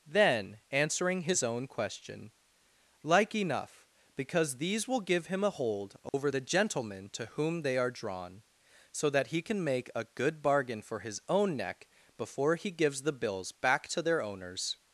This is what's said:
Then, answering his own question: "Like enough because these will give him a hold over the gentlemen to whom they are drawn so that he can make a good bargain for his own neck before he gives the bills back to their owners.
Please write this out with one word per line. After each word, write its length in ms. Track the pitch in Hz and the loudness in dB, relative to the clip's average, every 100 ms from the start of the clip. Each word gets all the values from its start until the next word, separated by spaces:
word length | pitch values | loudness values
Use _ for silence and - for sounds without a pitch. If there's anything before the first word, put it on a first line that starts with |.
Then, 540 | - 180 196 127 95 107 _ | 2 6 6 6 0 -12 _
answering 520 | 139 151 - 180 185 | 2 2 2 0 0
his 200 | 156 180 | 0 0
own 240 | 120 120 135 | 0 -2 -4
question: 640 | - 101 - - 104 104 _ _ _ _ _ _ _ | -4 -4 -4 -12 -14 -14 _ _ _ _ _ _ _
"Like 320 | 147 180 214 | 4 4 6
enough 520 | 220 185 120 98 - _ _ _ | 0 0 -2 -4 -16 _ _ _
because 420 | - 135 175 156 127 | -8 0 2 2 0
these 300 | 170 220 214 | -2 -2 0
will 140 | 254 | -2
give 260 | 180 175 156 | 2 0 0
him 160 | 190 | 0
a 60 | 202 | 0
hold 480 | - 120 101 98 - | 0 -2 -2 -4 -10
over 260 | - 139 143 | -4 0 0
the 140 | 135 | -2
gentlemen 680 | 127 170 214 151 110 98 101 | 0 2 2 -2 -4 -8 -12
to 160 | - 113 | -10 -8
whom 360 | - 156 170 | -2 -2 0
they 140 | 143 127 | 0 2
are 140 | 127 | 0
drawn 520 | 123 110 92 90 95 _ _ _ - - | -2 -6 -6 -8 -14 _ _ _ -20 -14
so 180 | - 151 | -2 2
that 180 | 139 131 | 2 2
he 140 | 165 | -4
can 220 | 165 208 | -2 -2
make 260 | 160 127 - | 0 0 -2
a 100 | 117 110 | -8 -8
good 280 | - 135 156 | 0 0 2
bargain 400 | 143 143 127 110 | 2 2 2 -6
for 180 | - 107 | -8 -8
his 200 | 110 101 - | -8 -10 0
own 260 | 185 202 | 2 2
neck 340 | 135 92 - - _ _ - | 0 -4 -8 -16 _ _ -8
before 400 | 117 - 143 165 | -8 0 0 0
he 140 | 208 | -4
gives 320 | 165 151 139 | 2 2 2
the 100 | 139 | -4
bills 400 | 135 117 95 92 | -2 -2 -2 -6
back 340 | - 127 143 - | 0 2 2 0
to 140 | - | -2
their 180 | 160 165 | 0 0
owners. 560 | 107 98 90 92 - - _ | -2 -6 -10 -8 -8 -8 _